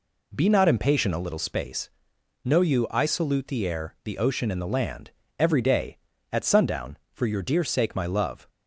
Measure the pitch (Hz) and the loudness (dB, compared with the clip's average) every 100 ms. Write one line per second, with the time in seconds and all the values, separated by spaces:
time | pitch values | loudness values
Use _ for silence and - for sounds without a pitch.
0 | _ _ _ 98 185 214 190 117 135 147 | _ _ _ 0 4 4 4 4 2 2
1 | - 85 90 80 - 98 65 - - _ | 0 -2 -4 -6 -4 -6 -6 -10 -12 _
2 | _ _ _ _ 123 160 180 127 117 117 | _ _ _ _ 0 2 4 2 0 0
3 | 147 - 151 139 - 127 92 80 80 _ | -2 -2 -2 -2 -2 -4 -2 -4 -6 _
4 | - - 123 - 113 92 90 127 98 60 | -8 -2 -2 0 -2 -2 -2 -2 -2 -6
5 | - _ _ - 160 151 117 113 60 - | -16 _ _ 0 2 2 2 0 -2 -12
6 | _ _ _ 117 - 208 - 73 62 73 | _ _ _ -4 4 4 4 -2 -6 -14
7 | _ - 117 104 85 165 160 - 113 - | _ -4 -2 -2 0 -2 0 0 0 0
8 | 87 98 82 60 - _ | -2 -2 -2 -6 -18 _